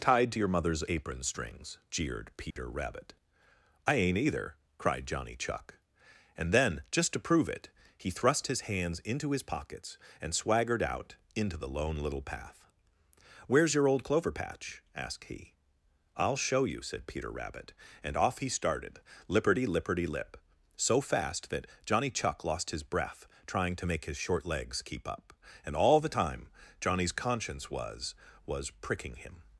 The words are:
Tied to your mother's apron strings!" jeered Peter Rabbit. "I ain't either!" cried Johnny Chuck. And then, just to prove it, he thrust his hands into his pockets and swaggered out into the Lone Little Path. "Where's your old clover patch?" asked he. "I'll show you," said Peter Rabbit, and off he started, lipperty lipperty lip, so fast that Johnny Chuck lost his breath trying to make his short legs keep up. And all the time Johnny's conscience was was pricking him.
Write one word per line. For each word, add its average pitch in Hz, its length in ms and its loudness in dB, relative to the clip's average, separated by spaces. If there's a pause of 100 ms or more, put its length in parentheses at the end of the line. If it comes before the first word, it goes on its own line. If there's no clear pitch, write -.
Tied 123 300 6
to 113 80 -2
your 104 100 2
mother's 85 400 2
apron 69 360 -4
strings!" - 560 -8 (100)
jeered 62 460 -4
Peter 62 340 -8
Rabbit. 62 440 -8 (720)
"I 147 120 2
ain't 90 200 4
either!" 101 400 0 (220)
cried 65 300 0
Johnny 62 260 -6
Chuck. - 460 -8 (560)
And 85 180 2
then, 110 380 4
just - 220 0
to - 60 -2
prove 165 280 4
it, - 220 -8 (280)
he 92 140 -4
thrust - 340 2
his 123 260 -4
hands 87 280 0
into 143 320 -2
his 139 100 0
pockets - 560 -8 (240)
and 80 140 -2
swaggered 117 480 4
out 64 320 -6 (180)
into 101 240 -2
the 67 100 -6
Lone 76 280 0
Little 71 260 -2
Path. - 460 -12 (800)
"Where's 147 260 6
your 143 140 6
old 135 160 4
clover 160 260 2
patch?" - 540 -10 (100)
asked - 300 -8
he. - 320 -14 (600)
"I'll 110 200 2
show 135 280 2
you," 69 180 -2
said - 260 -8
Peter 60 240 -6
Rabbit, 57 420 -10 (300)
and 71 120 -4
off 110 220 4
he 131 120 -4
started, - 500 -4 (280)
lipperty 104 380 4
lipperty 87 400 0
lip, 73 320 -6 (380)
so 127 260 4
fast 90 480 -2
that 69 160 -4 (180)
Johnny 117 280 2
Chuck - 320 -2
lost 80 260 -2
his 80 140 -6
breath - 420 -4 (220)
trying 90 280 0
to 90 100 -6
make 82 180 0
his 76 120 -6
short 87 300 0
legs 67 380 -4
keep - 240 -8
up. - 260 -10 (320)
And 73 100 -4
all 123 240 8
the 151 160 -2
time 71 380 -2 (300)
Johnny's 90 320 2
conscience 110 560 -4
was 60 440 -8 (320)
was 69 240 -4
pricking - 460 -6
him. - 280 -16 (160)